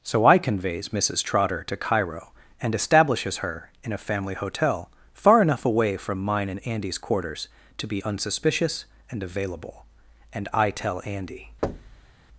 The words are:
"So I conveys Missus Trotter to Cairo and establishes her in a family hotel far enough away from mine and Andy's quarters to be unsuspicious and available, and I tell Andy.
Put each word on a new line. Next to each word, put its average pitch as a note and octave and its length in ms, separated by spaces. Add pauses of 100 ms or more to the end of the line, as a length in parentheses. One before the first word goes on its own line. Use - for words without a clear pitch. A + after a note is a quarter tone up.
"So A2 220
I D#3+ 120
conveys F#2 560
Missus G2 280
Trotter F#2+ 440
to G2+ 120
Cairo F2+ 540 (280)
and A2+ 140
establishes C3 640
her E2 340 (120)
in A2 100
a G2+ 40
family G2 360
hotel G2 560 (240)
far A3 280
enough D#3 240
away A2 320
from F#2+ 220
mine G2+ 300
and F#2+ 160
Andy's G2+ 320
quarters E2+ 500 (300)
to - 100
be G#2 160
unsuspicious A2+ 840 (240)
and G#2 120
available, F2+ 640 (460)
and G2+ 220
I G#2+ 160
tell F#2+ 340
Andy. F#2+ 480 (880)